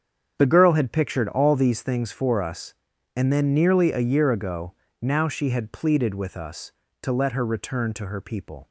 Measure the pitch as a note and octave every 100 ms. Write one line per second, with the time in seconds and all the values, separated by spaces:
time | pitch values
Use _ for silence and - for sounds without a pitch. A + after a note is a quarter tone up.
0 | _ _ _ _ C#3 E3+ F#3 D#3 C3 D3+
1 | C#3+ C3+ G#2+ - D3 C#3 C3 A2+ - B2
2 | A#2 - C3+ A2+ E2+ F2 - _ _ _
3 | _ - C3 C#3+ C#3+ C#3+ F3 F#3+ E3+ -
4 | A#2+ C#3+ D3 A2 F#2+ F2 F2 _ _ _
5 | B2 D3 D#3+ - C#3+ B2 A2 - D#3+ D3+
6 | A#2+ G2 F#2 F2+ D#2 - - _ _ _
7 | - B2+ C3+ B2 A#2 A2 - B2+ A2+ G#2
8 | G2 G2+ - G#2+ - D2 C2+